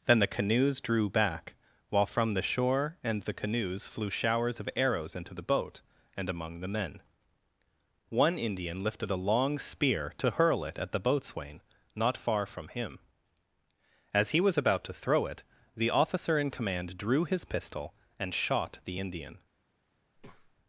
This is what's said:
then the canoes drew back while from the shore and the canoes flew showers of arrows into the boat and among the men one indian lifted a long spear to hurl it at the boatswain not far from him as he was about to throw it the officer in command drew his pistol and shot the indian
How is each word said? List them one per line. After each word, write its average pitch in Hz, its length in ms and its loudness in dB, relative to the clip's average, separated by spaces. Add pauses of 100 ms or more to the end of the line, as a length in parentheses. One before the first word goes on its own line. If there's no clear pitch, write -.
then 120 140 6
the 104 80 4
canoes 123 540 2
drew 110 280 2
back 101 460 0 (340)
while 101 160 6
from 113 280 0
the 95 80 2
shore 135 600 0
and 107 200 -2
the 101 100 -4
canoes 104 520 -2
flew 107 240 -4
showers 117 500 0
of 101 160 -4
arrows 110 400 0
into 87 180 -6
the 87 100 -6
boat 104 380 -2 (360)
and 95 120 -2
among 85 320 -6
the 92 60 -4
men 98 340 -4 (1080)
one 151 280 4
indian 92 460 -2
lifted 104 280 -2
a 92 120 0
long 127 360 2
spear 92 580 0
to 123 140 2
hurl 139 340 2
it 71 140 -6
at 90 120 -2
the 104 80 -2
boatswain 98 600 -2 (340)
not 113 220 2
far 104 280 2
from 87 240 -10
him 95 300 -6 (1120)
as 104 180 4
he 156 100 4
was 196 160 4
about 113 280 4
to - 80 -8
throw 127 340 0
it 71 160 -8 (320)
the 113 160 2
officer 156 460 2
in 143 140 0
command 90 460 -2
drew 127 260 2
his 175 220 -2
pistol - 480 -4 (260)
and 92 140 -4
shot - 520 0
the 92 140 -6
indian 87 420 -8 (1300)